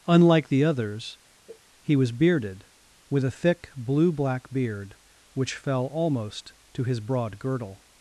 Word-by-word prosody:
Unlike 170 Hz, -4 st, +7 dB
the 135 Hz, +2 st, +3 dB
others, 120 Hz, -7 st, -2 dB, 0.6 s
he 150 Hz, -3 st, +2 dB
was 130 Hz, -3 st, +2 dB
bearded, 120 Hz, -, +1 dB, 0.4 s
with 140 Hz, -1 st, 0 dB
a 135 Hz, -, 0 dB
thick, 175 Hz, +7 st, -1 dB
blue 140 Hz, +7 st, +2 dB
black 130 Hz, -4 st, -3 dB
beard 105 Hz, -6 st, -5 dB, 0.4 s
which 130 Hz, -2 st, -2 dB
fell 130 Hz, -2 st, -2 dB
almost 140 Hz, -8 st, -4 dB, 0.2 s
to 130 Hz, -, -4 dB
his 125 Hz, -1 st, -2 dB
broad 110 Hz, -2 st, -4 dB
girdle. 120 Hz, -7 st, -7 dB
130 Hz, 140 wpm, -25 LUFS, 115-145 Hz, 0.6 s, Unlike